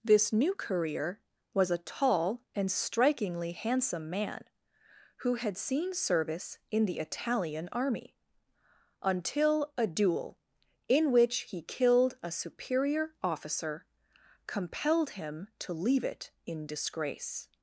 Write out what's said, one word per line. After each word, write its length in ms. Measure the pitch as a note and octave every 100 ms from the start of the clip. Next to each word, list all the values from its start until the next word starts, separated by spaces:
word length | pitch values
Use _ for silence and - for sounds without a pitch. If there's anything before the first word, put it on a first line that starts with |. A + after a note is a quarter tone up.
This 300 | G#3+ G#3+ -
new 220 | G#3+ D#4
courier 640 | G4 - F3+ D#3+ D3 D#3 G3+ _ _ _
was 160 | G3 F#3
a 80 | F3
tall 640 | - - C4+ F3+ E3+ A#3+ _
and 160 | - F#3+
strikingly 800 | - - - C4+ C#4+ F#3+ E3+ E3+
handsome 580 | E3+ A3 B3+ B3+ E3 D#3
man, 360 | F#3 G#3+ - - _ _ _ _ - _ _
who 180 | B3
had 220 | A#3+ A3+ F#3
seen 360 | - C4+ F#4
service 640 | F4 - E3+ D#3 D#3+ - - _
in 140 | A3
the 120 | G#3 -
Italian 720 | - - - A#3+ E3 D3+ F3
army, 440 | A#3+ C4+ A3+ - _ _ _ _ _ _ _ _ _
until 720 | F#3+ F#3 E3+ D4 D4+ D4+ C#4+ -
a 80 |
duel, 540 | G#3+ D#3+ G3+ E3 - - _ _ _ _ -
in 240 | C#4 D#4
which 300 | A#3+ A#3+ - -
he 120 | F3+
killed 560 | - - B3 B3 B3+ -
a 80 | F3
superior 840 | - - - - C4 C#4 D4+ D#4+ _
officer, 640 | F#3 D#3+ - - D#3+ D3+ _ _ _ _ _ _ -
compelled 640 | G3+ F3 - D4 E4 D#4
him 380 | F#3+ D3+ D#3 G3 _
to 140 | -
leave 320 | D#3+ G3 C4+
it 260 | C#3+ - - _ -
in 180 | D#3+
disgrace. 840 | D3+ D3+ - D#3+ D3 - - - - _